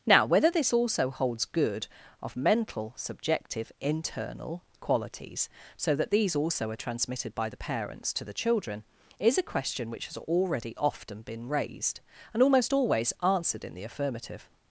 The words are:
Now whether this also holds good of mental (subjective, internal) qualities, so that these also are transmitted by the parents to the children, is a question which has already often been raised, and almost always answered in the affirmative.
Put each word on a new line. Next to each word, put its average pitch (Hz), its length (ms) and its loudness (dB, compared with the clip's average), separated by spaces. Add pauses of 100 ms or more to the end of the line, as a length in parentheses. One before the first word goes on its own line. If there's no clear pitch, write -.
Now 160 200 8
whether 208 260 6
this 320 220 0
also 226 380 2
holds 123 340 0
good 110 400 0 (380)
of - 120 -8
mental 156 600 0
(subjective, - 840 -4
internal) 135 840 -4 (160)
qualities, - 680 -2 (300)
so 151 180 2
that 139 140 0
these 202 260 2
also 147 360 0
are 113 140 -8
transmitted 120 500 -4
by 113 140 0
the 123 80 -10
parents 107 560 -4
to - 120 -6
the 104 80 -10
children, 208 500 0 (360)
is 240 180 2
a 359 140 -4
question 117 400 -4
which - 160 -8
has - 100 -10
already 160 580 -2
often - 460 -4
been 117 260 -8
raised, - 520 -4 (340)
and 220 80 4
almost 262 320 6
always 156 480 2
answered 180 420 0
in 101 120 -10
the 92 80 -8
affirmative. 117 680 -6 (200)